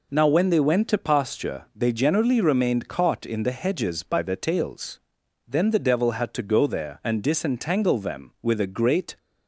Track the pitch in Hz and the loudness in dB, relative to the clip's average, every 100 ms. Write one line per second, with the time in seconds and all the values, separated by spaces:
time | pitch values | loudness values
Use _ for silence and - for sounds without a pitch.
0 | _ 147 156 156 190 165 143 180 220 208 | _ 2 4 4 4 2 4 2 0 -2
1 | - 147 135 - 80 67 - 107 120 113 | 2 0 0 -6 -6 -8 -14 -2 -2 2
2 | 135 196 233 247 170 131 123 123 - - | 2 2 2 2 2 2 2 0 -2 0
3 | 180 117 - 110 110 127 185 160 104 82 | 0 0 -4 -2 -2 -2 -4 -2 -2 -4
4 | - 85 87 92 - 180 82 58 - - | -4 -4 -2 -4 -2 -2 -4 -8 -16 -16
5 | _ _ _ _ _ 139 208 208 127 120 | _ _ _ _ _ -2 0 2 2 2
6 | 120 117 120 - 101 107 139 92 76 71 | 0 0 -4 -6 0 2 2 -2 -6 -6
7 | 117 110 117 156 156 123 - 196 196 123 | -4 -2 0 -2 -2 -4 -2 -2 0 0
8 | 95 69 65 _ 117 110 95 98 117 165 | -2 -8 -14 _ -2 0 -2 0 0 0
9 | - - _ _ | -4 -18 _ _